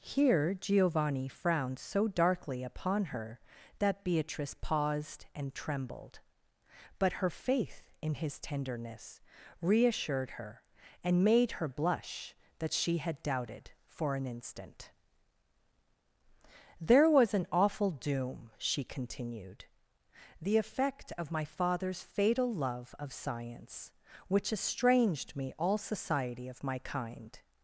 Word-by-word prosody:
Here 195 - +3
Giovanni 160 -9 +2
frowned 135 -3 -1
so 200 +9 0
darkly 175 -9 +1
upon 190 +10 -1
her 115 -5 -8 0.4
that 200 -1 +1
Beatrice 155 -5 -1
paused 150 -1 -2
and 140 -2 -6
trembled. 135 -4 -6 0.8
But 190 -2 +3
her 185 -2 0
faith 255 +6 -2
in 155 -1 -1
his 150 -4 -5
tenderness 125 -6 -7 0.4
reassured 180 - +3
her, 110 0 -11 0.4
and 180 +1 +4
made 235 +3 +6
her 160 - -3
blush 155 +7 -3 0.2
that 160 -1 -3
she 170 0 +2
had 160 -3 -4
doubted 125 -5 -4
for 145 -4 -2
an 135 -1 -3
instant. 120 -2 -10 1.9
"There 265 - +8
was 255 -8 +7
an 190 -4 +1
awful 200 +2 +4
doom," 130 -6 -4
she 140 - 0
continued, 120 -7 -8 0.8
"the 205 +6 +3
effect 270 +5 -2
of 170 -1 -6
my 155 -1 -1
father's 180 +3 -1
fatal 235 +4 +2
love 125 -6 -4
of 145 -2 -8
science, 120 -3 -8 0.4
which 200 +3 +2
estranged 220 - +3
me 135 -1 -4
all 185 +6 +2
society 130 - -3
of 125 - -15
my 130 -1 -2
kind. 120 -3 -8
155 Hz, 120 wpm, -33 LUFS, 130-195 Hz, 1.9 s, There